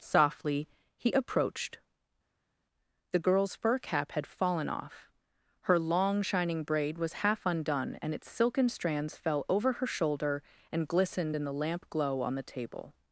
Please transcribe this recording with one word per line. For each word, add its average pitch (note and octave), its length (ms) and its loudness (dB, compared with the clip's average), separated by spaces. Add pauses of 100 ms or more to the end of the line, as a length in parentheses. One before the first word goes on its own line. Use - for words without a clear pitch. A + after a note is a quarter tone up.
Softly D3 640 2 (300)
he - 140 0
approached. - 640 0 (1300)
The F3 80 2
girl's F#3+ 340 2
fur A#3+ 240 0
cap D3 340 -2
had D3+ 140 -4
fallen E3+ 440 0
off. - 400 -10 (520)
Her F3 160 4
long, F#3+ 440 2
shining F3 420 0
braid D3+ 360 0
was E3 260 -4
half G#3+ 220 0
undone D#3 540 0
and D3+ 140 -2
its - 160 -10
silken B3 380 2
strands D3+ 480 -2
fell D3+ 320 -2
over G#3 240 2
her B3 140 -4
shoulder D3 580 -2 (260)
and E3 180 -2
glistened E3+ 480 0
in D3 120 -2
the C#3 80 -4
lamp D#3 360 -4
glow C#3 320 0
on B2+ 140 -2
the C3+ 80 -4
table. - 500 -8 (180)